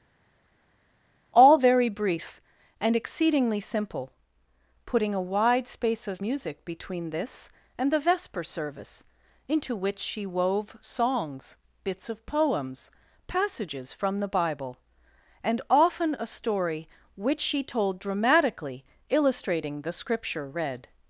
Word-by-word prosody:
all 275 +6 +11
very 250 -2 +5
brief 200 -5 -3 0.4
and 225 +1 +2
exceedingly 250 -3 +2
simple, 205 - -5 0.7
putting 215 -4 0
a 190 - -1
wide 230 +7 +2
space 230 -1 -2
of 195 0 -6
music 220 - -5
between 170 0 -7
this 175 +11 -6 0.3
and 275 +4 0
the 310 - +3
vesper 345 - 0
service, 150 -3 -8 0.4
into 290 -5 -1
which 200 0 -3
she 205 0 -3
wove 190 +4 -1
songs, 235 - -3 0.3
bits 190 +1 -5
of 225 0 -8
poems, 145 - -1 0.4
passages 215 - -3
from 195 0 -2
the 200 -1 -2
Bible, 155 -9 -2 0.7
and 230 +3 0
often 330 -1 +5
a 230 - -5
story 175 -9 -3 0.3
which 270 +10 -1
she 290 -2 +2
told 200 -7 -2
dramatically, 200 - +2 0.2
illustrating 175 - +1
the 165 +3 -4
scripture 180 - -3
read. 135 -5 -5
210 Hz, 120 wpm, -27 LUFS, 170-250 Hz, 0.7 s, all